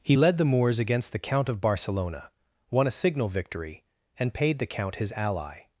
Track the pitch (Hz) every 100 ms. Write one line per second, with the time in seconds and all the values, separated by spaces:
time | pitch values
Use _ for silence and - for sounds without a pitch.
0 | - 135 160 170 156 127 123 117 110 120
1 | - - - 139 135 110 110 98 - 98
2 | 87 78 - _ _ _ _ 123 127 -
3 | 185 147 107 92 87 85 80 78 _ _
4 | _ - 123 - 151 143 120 - 98 -
5 | 104 110 107 92 73 73 _ _